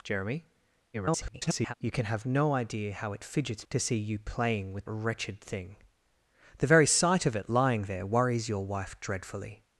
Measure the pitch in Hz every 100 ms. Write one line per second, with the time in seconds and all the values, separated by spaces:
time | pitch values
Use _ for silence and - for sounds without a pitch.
0 | - 101 98 151 _ _ _ _ _ 110
1 | 98 165 - - - - 120 - 117 -
2 | 107 110 127 135 151 135 117 113 104 98
3 | 110 101 - - 131 107 - 123 - 117
4 | 107 104 - - 117 110 95 98 - 110
5 | 113 110 - 98 - 104 90 101 - _
6 | _ _ _ _ - - 131 160 143 -
7 | 175 185 143 110 95 120 131 113 98 92
8 | 95 113 123 120 110 101 98 98 95 -
9 | - 95 - 101 104 104 _